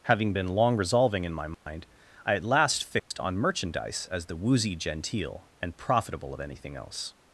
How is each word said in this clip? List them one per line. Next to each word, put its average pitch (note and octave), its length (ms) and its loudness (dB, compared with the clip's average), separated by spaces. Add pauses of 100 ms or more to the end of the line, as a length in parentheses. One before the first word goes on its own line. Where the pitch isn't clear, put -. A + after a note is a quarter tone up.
Having G#2+ 280 4
been F#2 140 0
long A2 300 4
resolving G2+ 480 4
in E2+ 80 -4
my D2+ 140 -6
mind, D#2 380 -10 (400)
I G#2 80 2
at F#2 100 0
last C3+ 400 2
fixed - 360 -4
on F#2 180 -2
merchandise F2 760 -4
as F2 140 -4
the F2 100 -8
woozy G#2+ 400 2
genteel D#2 720 -4 (140)
and F2 160 -6
profitable D#2 560 0
of C2+ 80 -10
anything C#2+ 360 -10
else. - 400 -12 (180)